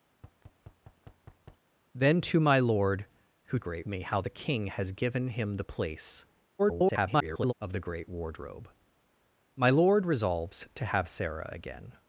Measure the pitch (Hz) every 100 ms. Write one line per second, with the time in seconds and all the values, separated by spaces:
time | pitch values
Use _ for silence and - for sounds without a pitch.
0 | _ _ - _ - _ - _ - _
1 | - _ - _ - - _ _ _ 123
2 | 135 170 - 170 151 135 123 107 98 95
3 | - _ _ _ _ 131 87 85 - 98
4 | 92 101 95 - - 127 98 - 92 95
5 | 123 123 127 110 104 98 - - 90 78
6 | - - - _ _ - 208 175 185 -
7 | 95 147 80 - 123 - 98 95 87 85
8 | 85 87 82 78 71 - 113 _ _ _
9 | _ _ _ _ _ - 127 139 180 208
10 | 175 135 101 85 87 - - - 107 98
11 | 90 - 87 78 - - - - 110 -